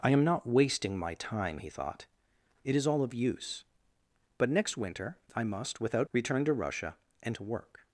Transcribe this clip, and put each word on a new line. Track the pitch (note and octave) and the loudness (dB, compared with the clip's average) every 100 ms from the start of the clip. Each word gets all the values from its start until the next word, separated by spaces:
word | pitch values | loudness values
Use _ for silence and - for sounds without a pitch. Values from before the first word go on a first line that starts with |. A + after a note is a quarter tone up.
"I | C3 | 6
am | C#3 | 6
not | D#3 E3+ A#2+ | 4 2 2
wasting | B2 C#3 - G2 F#2+ | 4 4 2 -4 -4
my | E2+ | -4
time," | E2 - G#2+ F2+ D2+ | -6 -6 -2 -2 -4
he | D#2 | -10
thought, | - C#2+ - - _ _ _ _ _ | -6 -8 -8 -18 _ _ _ _ _
"it | C3+ | -2
is | C#3 C#3+ | 0 2
all | D3 | 0
of | C3 | 0
use; | A#2+ B2 - - - _ _ _ _ _ _ _ _ | 0 0 -2 -8 -12 _ _ _ _ _ _ _ _
but | B2 | 2
next | E3 G#3 - | 4 0 -4
winter | G2 - G#2 F#3 - | -6 -4 -8 -8 -8
I | - | -4
must, | A2+ G2 B2 - | -2 -2 -6 -4
without | A2+ A#2 C#3 | 0 0 2
return | A#2+ A#2+ C3 | 0 0 0
to | C#3+ | 2
Russia | C3+ D2 - D#2+ - _ _ | 0 -2 -4 -8 -10 _ _
and | A2+ | -6
to | A2 | -6
work." | G2+ A#2 - - _ | -6 -8 -8 -20 _